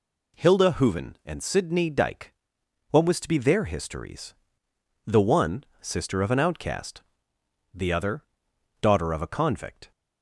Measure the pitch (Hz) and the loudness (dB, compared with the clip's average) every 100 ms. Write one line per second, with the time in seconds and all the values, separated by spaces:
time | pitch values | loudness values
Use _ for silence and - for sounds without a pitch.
0 | _ _ _ _ 165 190 185 139 131 80 | _ _ _ _ 4 6 4 4 0 0
1 | 62 - - 78 - 190 170 175 170 135 | -10 -16 -14 -10 -2 -2 0 -2 -2 0
2 | 67 - - _ _ _ _ _ _ 147 | -2 -4 -20 _ _ _ _ _ _ 2
3 | 165 - - 160 120 202 120 76 - 67 | 2 -2 -2 0 2 0 -2 -8 -10 -12
4 | 50 50 - _ _ _ _ _ _ _ | -14 -16 -18 _ _ _ _ _ _ _
5 | - 107 98 160 85 85 _ _ - 90 | 2 2 4 2 2 -4 _ _ -8 -8
6 | - 95 101 127 165 165 - 62 - - | -4 -2 0 0 0 -2 -8 -8 -10 -18
7 | _ _ _ _ _ _ _ 92 90 85 | _ _ _ _ _ _ _ -6 -2 -2
8 | 98 143 _ _ _ _ _ _ 110 101 | -2 -6 _ _ _ _ _ _ 4 4
9 | 82 80 85 - 156 104 - _ - _ | 2 -4 -4 -2 -2 -2 -8 _ -20 _
10 | _ _ | _ _